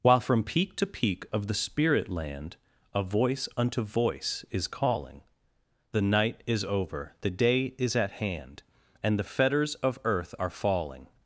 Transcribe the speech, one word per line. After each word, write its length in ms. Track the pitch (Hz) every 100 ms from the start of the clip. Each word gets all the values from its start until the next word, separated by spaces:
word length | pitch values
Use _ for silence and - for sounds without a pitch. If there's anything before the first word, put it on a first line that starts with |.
While 180 | 127 123
from 240 | - 117
peak 320 | 107 165 190 -
to 100 | 196
peak 400 | - 110 90 -
of 140 | 110
the 80 | 101
spirit 560 | 101 - - 160 127 -
land 480 | 87 76 69 76 - _ _ _
A 100 | 101
voice 440 | 95 104 123 135 -
unto 280 | - 120 123
voice 600 | 107 117 117 67 - - -
is 180 | 95 -
calling:' 540 | - 135 110 67 69 _ _ _ _ _ _ _
The 100 | 107
night 400 | 101 104 110 - -
is 160 | 110
over, 500 | 98 101 90 73 69 _
the 80 | 101
day 460 | 92 120 127 131 -
is 180 | 123
at 180 | 120 98
hand, 500 | - 107 85 65 71 _ _ _ _
And 160 | 107 104
the 100 | 98
fetters 460 | - 131 143 147
of 240 | - 135 117
earth 300 | 117 95 85 -
are 100 | 92
falling 560 | - 104 92 76 65 65 _